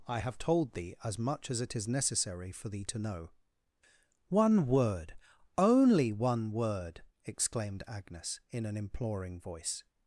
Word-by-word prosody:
I 120 -2 -3
have 125 0 -5
told 165 -6 +1
thee 85 +2 -9
as 110 -4 -4
much 140 +5 -3
as 120 -2 -1
it 125 -1 -5
is 115 -1 -3
necessary 115 -8 0
for 115 - -10
thee 100 -1 -8
to 105 +3 -4
know" 100 -7 -7 1.0
"One 210 - +6
word 110 -11 +2 0.4
only 205 - +7
one 115 -1 0
word!" 105 -7 -3 0.2
exclaimed 100 -4 -2
Agnes 95 -7 -8
in 115 -3 -5
an 105 0 -5
imploring 100 -4 -6
voice. 85 -3 -6
110 Hz, 150 wpm, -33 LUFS, 95-125 Hz, 1.0 s, only